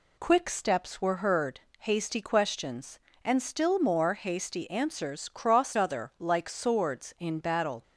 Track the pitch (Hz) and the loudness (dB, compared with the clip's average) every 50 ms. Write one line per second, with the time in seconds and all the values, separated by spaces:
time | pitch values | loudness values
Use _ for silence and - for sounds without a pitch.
0 | _ _ _ _ - - 339 359 349 - - - - 226 190 175 - - - - | _ _ _ _ 4 4 4 4 4 0 -8 -4 0 2 2 2 0 -6 -8 -2
1 | 196 185 185 175 190 208 185 165 147 131 127 - _ _ _ _ - - 208 214 | -2 -2 0 0 2 2 2 4 2 0 -4 -10 _ _ _ _ -2 0 0 0
2 | 208 - - 226 202 - - 214 202 - - - - 139 120 120 139 - - _ | 0 -4 -6 -6 -4 2 4 4 4 2 -2 -6 -6 -8 -8 -8 -10 -14 -18 _
3 | _ _ _ _ _ 220 254 262 - - - - 311 339 381 392 330 214 170 165 | _ _ _ _ _ 0 0 0 0 -2 -2 0 2 2 4 4 4 2 4 4
4 | 160 170 202 - - 196 175 185 - - - 185 156 - 180 202 277 320 - - | 2 2 0 -2 -4 -4 -4 -4 -6 -6 -6 -8 -6 -4 -4 -2 -2 -2 -4 -6
5 | 165 139 139 151 - - _ - - 233 226 240 269 - - 226 190 175 139 120 | -6 -6 -6 -8 -12 -14 _ -2 2 4 6 6 4 2 0 0 0 0 0 -6
6 | 110 - _ _ 175 170 175 170 170 - - - - 240 233 214 180 151 127 120 | -6 -8 _ _ 0 0 2 0 0 -4 -12 -4 0 0 2 2 0 0 -2 -6
7 | - - - _ 175 165 160 156 - 170 165 170 165 151 127 117 _ _ _ | -10 -20 -12 _ -4 -4 -4 -2 -2 -2 0 0 0 -2 -4 -8 _ _ _